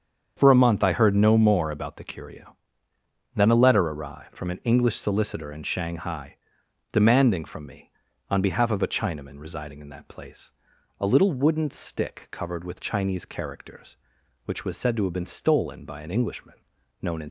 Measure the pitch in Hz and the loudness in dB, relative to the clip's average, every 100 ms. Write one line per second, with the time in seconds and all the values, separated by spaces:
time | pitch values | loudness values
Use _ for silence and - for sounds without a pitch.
0 | _ _ _ - 139 127 127 104 95 90 | _ _ _ 4 6 8 6 4 2 4
1 | 107 101 107 110 107 98 78 73 76 - | 4 6 4 6 4 2 0 -4 -8 -10
2 | - - 73 76 - _ _ _ _ _ | -14 -12 -14 -16 -20 _ _ _ _ _
3 | _ _ _ 107 104 117 127 113 82 76 | _ _ _ 2 4 6 6 4 0 -4
4 | 73 73 - - 87 90 120 123 120 - | -8 -10 -18 -8 -6 -4 0 2 2 0
5 | - 101 104 82 73 76 - - 85 85 | -2 0 -2 -4 -8 -10 -6 -4 -4 -6
6 | 90 78 69 _ _ _ _ _ _ 104 | -6 -8 -10 _ _ _ _ _ _ 2
7 | 107 127 135 92 - - 71 69 _ _ | 4 4 4 2 -4 -12 -12 -16 _ _
8 | _ _ _ 98 95 95 117 101 95 - | _ _ _ 0 0 0 0 0 -2 -2
9 | 101 76 69 69 78 80 76 73 71 71 | -4 -6 -10 -14 -10 -10 -10 -12 -14 -16
10 | - - 69 - - _ _ _ _ _ | -16 -16 -16 -16 -20 _ _ _ _ _
11 | 101 131 190 131 147 156 151 - - - | 2 4 4 2 0 0 -4 -6 -10 -6
12 | - - - - 87 85 87 87 - 104 | -6 -8 -18 -10 -6 -6 -8 -10 -4 -2
13 | 98 92 - - 76 69 - - - - | -2 -4 -6 -8 -8 -10 -18 -20 -20 -20
14 | _ _ _ _ - 95 98 90 123 113 | _ _ _ _ -10 -6 -6 -4 -4 -2
15 | 98 87 87 - - 151 78 67 71 76 | -2 -4 -8 -4 0 0 -2 -10 -12 -12
16 | 78 101 113 - - _ _ _ _ _ | -4 -2 -2 -6 -18 _ _ _ _ _
17 | 95 82 117 | -6 -6 -6